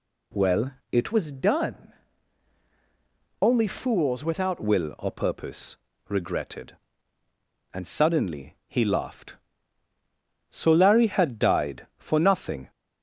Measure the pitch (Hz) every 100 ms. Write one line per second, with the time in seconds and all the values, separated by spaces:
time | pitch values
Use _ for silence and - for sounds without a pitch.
0 | _ _ _ 104 95 90 131 - _ 120
1 | 117 220 156 135 175 302 156 - - _
2 | _ _ _ _ _ _ _ _ _ _
3 | _ _ _ _ 220 247 220 - 254 214
4 | 143 123 156 160 190 175 104 101 78 -
5 | 95 - 95 80 71 - - - _ _
6 | _ 101 85 85 69 - 64 - _ _
7 | _ _ _ _ _ _ _ 92 90 -
8 | 156 165 98 73 69 _ _ 127 107 87
9 | 69 - - - _ _ _ _ _ _
10 | _ _ _ _ _ - 165 160 190 226
11 | 226 - 160 110 110 85 73 67 - _
12 | - 156 180 190 - 71 - _ _ _